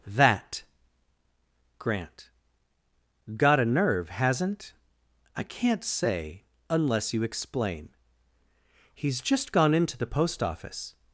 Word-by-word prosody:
"That 115 +1 +3 1.1
Grant. - - -6 1.1
Got 145 +2 +6
a 120 - +3
nerve, 90 -7 +1
hasn't?" 180 +11 -1 0.6
"I - - -3
can't 230 -3 -1
say, 90 - -2 0.3
unless 125 -10 +1
you 115 -1 -1
explain." 110 - -4 1.0
"He's 135 -3 -3
just 275 - 0
gone 155 -5 +5
into 160 -6 +1
the 120 - -3
post 160 +9 -1
office." - - -6
130 Hz, 100 wpm, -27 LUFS, 110-165 Hz, 1.1 s, Got